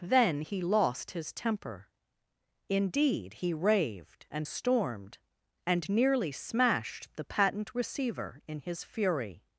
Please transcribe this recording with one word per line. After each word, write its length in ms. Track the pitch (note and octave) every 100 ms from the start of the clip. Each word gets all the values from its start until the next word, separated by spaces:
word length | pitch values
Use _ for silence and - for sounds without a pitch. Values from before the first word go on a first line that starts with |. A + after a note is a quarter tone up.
Then 400 | F3 B3+ G#3+ C#3+
he 220 | D#3 F#3
lost 500 | F3 G#3 D3 B2 -
his 220 | F3+ D3+
temper; 560 | - A#3 G#3+ B2+ F#2 - _ _ _ _ _ _ _ _
indeed, 640 | G3 G3 C#4 D4 D3+ F#2
he 180 | - F3+
raved, 720 | D#3+ F#3 G#3+ C#3 G2 - _ -
and 160 | D3+
stormed, 720 | D#3 - B3 B3+ D3+ G#2+ G2 - _ _ _ _
and 260 | - F3 E3+
nearly 440 | G#3 C4 C4 E3+
smashed 760 | - - A3+ B3 C3+ A2 - -
the 80 | -
patent 500 | D3 - G3 G3+ G#3+
receiver 680 | A#3+ A#3+ - B3+ C#3 G2+ B2 -
in 100 | D3+
his 240 | F3 E3+
fury. 640 | - - G3 D#3 A2 E2+ _